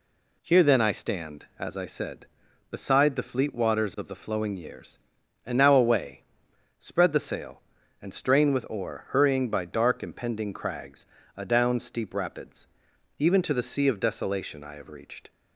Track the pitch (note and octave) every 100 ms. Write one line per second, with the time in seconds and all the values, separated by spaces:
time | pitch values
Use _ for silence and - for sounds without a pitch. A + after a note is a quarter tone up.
0 | _ _ _ _ - F3+ D3 C3 A2 F#2+
1 | - F#2 D#2+ D2 - _ G2 F#2 F#2 -
2 | F2+ C2+ - _ _ _ _ - - C3+
3 | D3 B2+ - B2 C#3+ - A2+ A2 G#2+ -
4 | F#2 G2+ - G#2+ G#2+ F#2+ D#2 C2 - -
5 | _ _ _ _ - B2 C#3+ C#3 A#2+ G#2+
6 | C#2 C2 _ _ _ _ _ _ - -
7 | F3 C#3+ - F#2+ C#2 C2+ _ _ _ _
8 | G2+ - - C3+ D3 C3 - G#2+ F2 C#2+
9 | - C3 C#3+ C3+ B2 G#2 F2 A2+ A#2+ -
10 | F#2 - A#2+ A2 G#2 G2 F#2+ D2 C#2 C#2
11 | - _ _ - F#2+ A#2+ B2 B2 - A#2+
12 | A2 G2+ F2+ - - - - _ _ _
13 | _ _ D3+ F#3+ F3+ B2+ - - C#3 G2+
14 | A2+ - G2+ G2 F2+ D2+ D2 D2 C#2+ D2
15 | C#2+ - - _ _